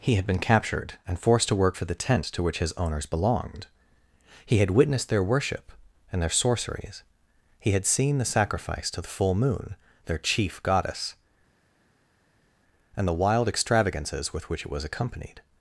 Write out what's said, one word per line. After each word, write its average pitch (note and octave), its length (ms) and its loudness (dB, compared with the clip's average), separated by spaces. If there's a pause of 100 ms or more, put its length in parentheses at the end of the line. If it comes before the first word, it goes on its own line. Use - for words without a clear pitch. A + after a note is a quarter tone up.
He B2+ 140 2
had F#2+ 100 2
been F#2 140 0
captured, - 560 2 (120)
and F2 120 -4
forced A#2 300 4
to A2 60 2
work F#2+ 220 2
for - 80 -6
the F2 180 -6
tent E2+ 240 0
to - 180 -4
which E2+ 160 0
his D#2+ 180 -2
owners D#2 300 -2
belonged. E2+ 580 -2 (800)
He A2+ 140 4
had G2 100 4
witnessed C3+ 400 2
their G2+ 140 2
worship - 480 -2 (420)
and F2+ 80 0
their E2 80 0
sorceries; - 760 -2 (560)
he G#2+ 120 0
had G2 160 2
seen C#3 320 2
the A#2+ 120 -2
sacrifice - 600 -2
to - 100 -8
the - 80 -12
full F#2+ 240 2
moon, G#2+ 420 0 (300)
their D#2+ 140 -4
chief - 420 -2
goddess, - 540 -2 (1800)
and G2+ 120 -2
the E2+ 100 0
wild G#2+ 320 2
extravagances D#2+ 800 0
with - 200 -8
which E2+ 120 -4
it - 80 -10
was C#2+ 140 -4
accompanied. - 560 -8 (200)